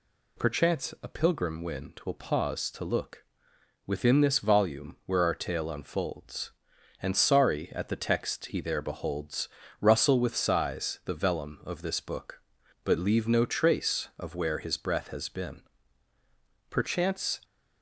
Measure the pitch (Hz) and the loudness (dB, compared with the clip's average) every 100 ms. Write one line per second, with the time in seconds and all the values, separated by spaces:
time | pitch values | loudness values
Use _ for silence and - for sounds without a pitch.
0 | _ _ _ _ 120 - 170 160 - - | _ _ _ _ 0 2 2 2 -4 -10
1 | - - 160 165 85 80 85 69 80 - | -12 0 0 2 -2 -2 -4 -6 -8 -8
2 | - 87 - 143 76 65 - - 87 110 | -8 -8 -2 0 0 -2 -6 -6 -2 -2
3 | - - _ _ _ _ _ _ - 101 | -2 -18 _ _ _ _ _ _ -4 2
4 | 120 139 143 131 104 104 95 69 73 - | 4 6 4 2 4 4 4 -4 -10 -14
5 | - 92 87 82 - 85 80 76 78 98 | -2 2 2 0 -2 -2 -2 -6 -4 -4
6 | 85 - - - - _ _ _ _ _ | -4 -6 -12 -12 -12 _ _ _ _ _
7 | 95 95 - 139 123 76 82 - 87 - | -2 0 4 6 4 2 -4 -8 -6 -6
8 | - 90 - - - 92 82 78 76 76 | 0 0 0 -10 -6 -6 -2 -2 -4 -4
9 | 80 73 73 - - - - - 104 110 | -4 -4 -6 -10 -10 -12 -20 2 4 6
10 | - 131 120 - - 90 73 69 - - | 6 4 2 0 0 0 0 -4 -8 -8
11 | - 82 95 85 76 78 - 82 85 - | -8 0 0 0 -4 -10 -8 -6 -4 -6
12 | - 80 - - _ _ _ _ - 82 | -4 -6 -8 -18 _ _ _ _ 0 2
13 | 95 113 110 117 120 - 165 127 - - | 4 2 4 2 2 2 2 2 0 -4
14 | - - 85 85 117 76 82 - - 80 | -8 -10 -8 -2 -2 -2 -4 -4 -2 -2
15 | - 73 - - 85 73 _ _ _ _ | -2 -10 -8 -6 -8 -10 _ _ _ _
16 | _ _ _ _ _ _ _ - - - | _ _ _ _ _ _ _ -2 -2 0
17 | 180 190 - - _ _ _ _ | 0 -2 -6 -8 _ _ _ _